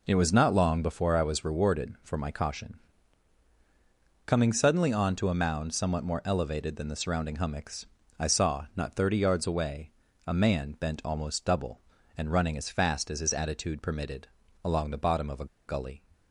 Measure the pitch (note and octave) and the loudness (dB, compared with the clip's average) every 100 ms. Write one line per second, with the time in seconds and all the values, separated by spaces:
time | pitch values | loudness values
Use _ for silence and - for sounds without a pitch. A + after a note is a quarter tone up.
0 | - G2 E2+ G#2+ C#3+ F#2+ E2+ E2 D#2+ - | 4 4 6 6 6 6 4 2 -2 0
1 | E2+ E2 D#2 D2+ D#2+ D#2 G2+ D#2 B1+ - | 2 2 2 -2 -2 0 2 0 -4 -12
2 | - D#2 C#2+ - D#2 - - - _ _ | -8 -4 -4 -2 -4 -4 -14 -18 _ _
3 | _ _ _ _ _ _ _ _ _ _ | _ _ _ _ _ _ _ _ _ _
4 | _ _ - B2 A#2 A2+ C#3+ E3+ E3 G#2+ | _ _ 0 4 4 6 4 4 2 2
5 | G2 F#2 G2 F2 E2 D#2 D#2+ - F#2 F2 | 0 2 0 2 0 0 -4 -2 0 0
6 | E2 E2+ - F#2+ D#2 D2+ D#2 D#2 D2+ D2+ | -2 -4 0 0 0 -2 -4 -6 -6 -4
7 | - E2 D2+ D2+ E2+ D2 - - - _ | -2 -2 -2 -4 -4 -4 -10 -14 -16 _
8 | _ - D#2+ - F2+ C#2 D2 - D2+ - | _ -4 0 2 2 0 -6 -6 -4 0
9 | F#2+ G#2 G2 F2+ F2 E2+ D#2 D2 D#2 _ | 0 2 2 2 0 -2 -2 -6 -14 _
10 | _ _ - F2 A2 F2 C#2+ - D#2+ D#2 | _ _ -2 2 4 2 -2 -6 -4 -4
11 | - D#2 D2+ - - F2 B1+ A1+ _ _ | -4 -4 -4 -4 0 0 -2 -12 _ _
12 | _ - D#2 F2+ E2+ D2 - - F2+ D2+ | _ -8 0 2 2 -2 -6 0 0 0
13 | - D2+ D#2+ C#2+ D#2 D2+ E2+ D2+ - D2+ | -4 -4 -2 -2 -2 -4 -6 -4 -4 -4
14 | C#2+ C2+ - _ _ _ F2+ D#2+ D2 C#2+ | -6 -8 -14 _ _ _ -2 0 -2 -2
15 | E2+ E2 D2 C#2 D2 _ - D2 C2 C2+ | 0 0 -2 -6 -10 _ -8 -8 -6 -12
16 | _ _ _ | _ _ _